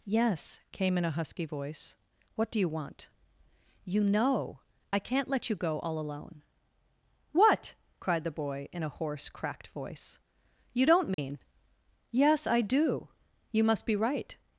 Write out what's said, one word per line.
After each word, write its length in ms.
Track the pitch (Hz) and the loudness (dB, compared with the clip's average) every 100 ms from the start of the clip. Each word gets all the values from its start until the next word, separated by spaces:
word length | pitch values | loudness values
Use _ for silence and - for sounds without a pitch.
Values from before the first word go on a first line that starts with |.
"Yes," 540 | - 220 240 165 - - _ | 0 2 2 0 -6 -16 _
came 260 | - 185 180 | -2 0 2
in 80 | |
a 60 | 170 | 0
husky 340 | 147 160 - | -2 -4 -6
voice. 500 | 160 143 143 156 - - _ _ _ | -6 -6 -8 -8 -12 -14 _ _ _
"What 160 | - 220 | -4 -2
do 80 | 220 | 0
you 80 | 175 | 0
want?" 420 | 156 143 - - _ _ _ _ _ _ _ | -2 -8 -12 -18 _ _ _ _ _ _ _
"You 180 | - 202 | -2 0
know. 560 | 202 208 254 226 135 - _ _ _ | 2 4 2 2 -2 -10 _ _ _
I 80 | 202 | -4
can't 280 | - 262 269 | 0 -2 0
let 220 | 269 - | -2 -2
you 60 | |
go 240 | 196 165 156 | -2 0 -2
all 200 | 165 160 | -2 -4
alone." 420 | 151 147 - 151 _ _ _ _ _ _ _ _ _ | -4 -8 -12 -18 _ _ _ _ _ _ _ _ _
"What!" 440 | 311 427 - - - _ _ | 6 6 6 -2 -18 _ _
cried 240 | - 165 | -2 0
the 80 | 160 | -2
boy, 360 | 156 147 139 143 | -4 -4 -4 -6
in 100 | 175 | -4
a 80 | 156 | -4
hoarse, 400 | - 156 147 - | -4 -4 -4 -8
cracked 380 | - 147 - - | -6 -8 -8 -12
voice. 500 | 151 139 151 - - _ _ _ _ _ | -10 -8 -10 -14 -16 _ _ _ _ _
"You 120 | 240 269 | 2 6
don't 240 | 349 226 | 6 4
mean" 280 | 185 135 143 _ _ _ _ _ _ _ | -4 -4 -8 _ _ _ _ _ _ _
"Yes, 360 | 240 285 311 - | 2 4 4 2
I 140 | 240 | 0
do. 480 | 208 269 311 147 - _ _ _ _ | 2 2 2 0 -6 _ _ _ _
You 120 | 214 | 2
must 220 | 220 220 - | 2 2 0
be 100 | 202 | 0
right." 420 | 220 285 - - _ | 0 -2 -6 -16 _